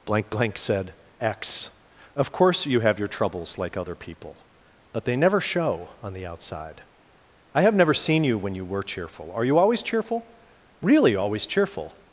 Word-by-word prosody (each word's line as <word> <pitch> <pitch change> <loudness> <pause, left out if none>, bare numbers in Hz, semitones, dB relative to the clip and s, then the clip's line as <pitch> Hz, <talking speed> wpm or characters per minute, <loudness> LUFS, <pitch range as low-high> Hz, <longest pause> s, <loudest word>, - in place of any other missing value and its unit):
Blank 105 -1 -1
Blank 110 -1 -1
said, 95 -2 -2 0.3
"X, - - -1 0.4
of - - -1
course 185 0 +4
you 125 -4 +2
have 105 -2 +2
your 100 -1 -3
troubles 85 -3 -4
like - - -6
other - - -6
people, - - -17 0.5
but - - -6
they 125 0 0
never 185 +7 +4
show 165 - -2
on 100 -2 -9
the 95 0 -11
outside. 85 -1 -11 0.7
I - - +3
have 215 +1 +6
never 175 -5 +6
seen 160 +2 +3
you 120 -7 +1
when 100 -1 -6
you 95 0 -8
were 100 +2 -5
cheerful. 90 -4 -9
Are 115 +1 -2
you 145 +6 +4
always 215 +5 +4
cheerful? 230 +1 -3 0.5
Really 290 - +6
always 105 +2 -1
cheerful?" 200 0 -2
120 Hz, 180 wpm, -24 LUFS, -, 0.7 s, have